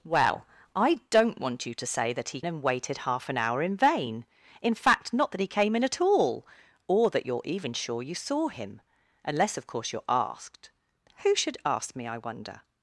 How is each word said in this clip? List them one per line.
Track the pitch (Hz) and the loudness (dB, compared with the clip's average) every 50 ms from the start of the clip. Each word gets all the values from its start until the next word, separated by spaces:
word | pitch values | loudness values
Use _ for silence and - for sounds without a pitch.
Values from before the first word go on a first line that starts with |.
| _ | _
"Well, | 160 165 151 127 110 - - - _ - - - _ _ | 2 4 4 4 4 2 -2 -8 _ -20 -20 -20 _ _
I | 185 220 285 339 - _ _ | 2 2 2 2 0 _ _
don't | - 220 226 233 - - | 6 6 6 6 0 -2
want | - 127 120 120 - | -4 -4 -4 -4 -6
you | 120 120 | -8 -8
to | - 127 | -6 -6
say | - - 131 117 117 | -4 -2 0 0 0
that | 123 135 120 - | 0 -2 -6 -6
he | - 131 139 | -8 -6 -6
and | 175 170 151 135 | -4 -6 0 0
waited | 139 127 127 - - 139 - | 2 0 0 -2 -6 -6 -4
half | - 135 123 127 - - | -2 -2 -2 -2 -2 -4
an | 135 | -2
hour | 123 113 117 120 131 | 0 0 0 0 0
in | 160 185 202 | 0 -2 2
vain; | 190 262 277 330 247 139 117 110 117 120 _ _ _ _ - - - - | 4 4 4 4 2 -2 -4 -6 -8 -10 _ _ _ _ -20 -20 -2 0
in | 240 226 | 0 0
fact, | - - 262 233 - - - - | 2 2 2 2 2 0 -4 0
not | 247 302 - | 0 0 0
that | - 190 | 0 -4
he | 202 | -4
came | - - 208 208 214 220 | -2 2 2 2 2 2
in | 233 254 | 2 0
at | 269 - - | 0 0 0
all, | 349 381 415 320 180 127 110 - - - - - - _ _ _ _ | 2 4 4 4 4 2 0 -4 -10 -18 -20 -20 -20 _ _ _ _
or | - 180 214 233 202 | 2 4 4 4 4
that | - - - | 2 0 -2
you're | 127 123 117 - | 0 -4 -4 -2
even | - 165 196 185 123 117 | -4 -6 -4 -4 -6 -6
sure | - - - 120 117 | -6 -4 -4 -4 -4
you | 123 143 175 | -4 -6 -8
saw | - - - 285 294 320 | -8 -6 -2 -2 0 -2
him, | 294 - 120 107 98 107 107 _ _ _ _ _ _ _ _ _ | -2 -4 -8 -10 -10 -12 -16 _ _ _ _ _ _ _ _ _
unless, | - 147 151 190 214 - | -4 2 2 2 0 0
of | - - | -8 -10
course, | - - 120 110 - | -6 -8 -6 -6 -4
you're | - - _ - | -8 -6 _ 2
asked." | 120 127 110 - - - - - - _ - - _ _ _ _ _ _ _ _ _ | 2 2 2 0 -6 -12 -14 -20 -20 _ -20 -20 _ _ _ _ _ _ _ _ _
"Who | - - 403 403 | 0 2 2 2
should | - - 311 247 - _ | 2 0 -2 -6 -2 _
ask | 151 127 110 - - - | 0 0 0 -4 -8 -10
me, | 131 120 | -10 -8
I | 117 113 | -8 -8
wonder?" | 117 - 117 113 - 107 98 - - _ _ _ _ | -8 -8 -8 -10 -8 -12 -14 -14 -16 _ _ _ _